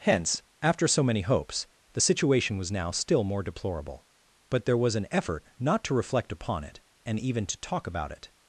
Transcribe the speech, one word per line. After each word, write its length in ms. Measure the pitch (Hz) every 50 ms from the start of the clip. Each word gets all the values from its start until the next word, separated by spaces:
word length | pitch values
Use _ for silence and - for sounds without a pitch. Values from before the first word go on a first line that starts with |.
| -
Hence, 380 | 214 - 90 82 - - - _ _ _ _ -
after 240 | 160 170 - 170
so 160 | 147 - 165 139
many 180 | 127 113 104
hopes, 460 | 90 87 131 80 76 - - - - _ _ _ _ _ _
the 80 | 123
situation 560 | - - 180 - 185 143 135 123 - - 107
was 160 | 95 92 85
now 180 | 101 95 85 87
still 340 | 87 - - - - 123 101
more 200 | 98 101 98 90
deplorable; 640 | 101 87 - - 101 87 78 71 67 65 - _ _ _ _ _ _ _ _ _
but 160 | _ - 127 -
there 140 | - 123
was 180 | 117 120 120 104
an 120 | 113 98 -
effort 320 | - 190 - - 82 76 _ - _ -
not 240 | 123 147 196 226 -
to 100 | - 139
reflect 380 | 120 107 - - 123 - -
upon 320 | 107 - - - 104 80 73
it 160 | - - - _ _ _ _ _
and 140 | 117 110 107
even 260 | 117 131 117 117 101
to 120 | - -
talk 280 | _ - - 185 170 -
about 240 | - 90 85 76 71
it. 200 | - - - - _ _ _